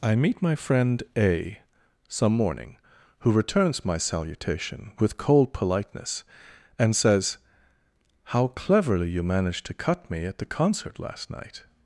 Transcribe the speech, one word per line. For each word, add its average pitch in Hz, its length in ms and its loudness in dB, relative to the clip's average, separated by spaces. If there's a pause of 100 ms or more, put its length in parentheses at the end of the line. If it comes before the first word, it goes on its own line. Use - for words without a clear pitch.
I 110 120 2
meet 151 260 2
my 165 140 2
friend 123 480 0 (120)
A, 90 440 2 (480)
some 107 260 2
morning, 82 440 -2 (420)
who 120 120 2
returns 143 540 2
my 85 120 -2
salutation - 1000 -6
with - 180 0
cold 143 360 4
politeness, - 720 -4 (560)
and 113 160 4
says, 101 420 2 (880)
"How 123 220 0
cleverly 123 640 0
you 87 100 -2
managed 90 460 -2
to - 80 -10
cut - 340 -4
me 82 160 -4
at - 140 -8
the - 60 -6
concert - 520 -2
last - 320 -12
night!" - 360 -14 (200)